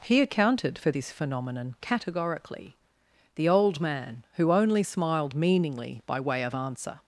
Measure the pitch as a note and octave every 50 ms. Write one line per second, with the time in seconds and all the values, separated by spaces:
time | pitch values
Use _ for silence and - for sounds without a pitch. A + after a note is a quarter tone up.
0 | - - A#3+ C4+ C#4 - - - G#3 A3+ C4 A#3+ - C3+ - - - D#3+ C#3 C#3
1 | B2+ - - - D#3 C#3 C3+ B2+ B2 B2 B2 B2 B2 B2+ B2 _ - - A#3+ A#3
2 | - - E3+ F3+ E3+ E3+ E3 - - - - - - - - _ _ _ _ _
3 | _ _ _ _ _ _ _ - D#3 E3+ F3+ G3 G3+ G3+ F3+ C#3+ E3+ D#3 C#3+ C3+
4 | B2 C3 A#2 A#2+ - _ _ - E3+ D#3+ E3+ G3 G#3+ A3 G#3+ G#3 F#3+ - - F#3
5 | E3+ D#3+ D#3+ D#3 D3 C#3 C#3 D3 E3 F3+ F#3 F#3 E3+ D3+ C3+ A#2+ A#2 B2 B2+ A#2
6 | _ - B2 C3 C3 C#3 C3 B2+ B2 B2 B2+ C3 C3 C3+ B2+ - - - - D3
7 | _